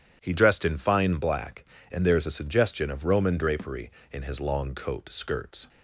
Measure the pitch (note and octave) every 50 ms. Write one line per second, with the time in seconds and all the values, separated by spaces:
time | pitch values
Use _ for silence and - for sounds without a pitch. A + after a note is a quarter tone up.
0 | _ _ _ _ - - F2+ E2+ A2 G#2+ G2+ - - E2 D#2 D2+ - G#2 G2+ G2
1 | F#2+ F#2 F2 D2+ - D#2+ D2 C2 A1+ - - - - _ - - - - - F2+
2 | F2+ F2+ E2+ D#2+ D2+ E2 - - D#2 D2 D2 A#2 A#2 - - - D#2 C#2+ C#2+ C#2
3 | D2+ E2+ F#2+ G#2 G2 F#2 F2 E2 E2+ D#2 D2+ C#2+ - C#2 C2+ B1 A1+ - _ -
4 | - _ - C#2 C2+ C#2 C2+ C2 C#2+ D2 C#2 C#2+ C2+ C2+ C2+ - - C#2+ C2 G#1
5 | _ - - - - - - B1+ - - - - - - _ _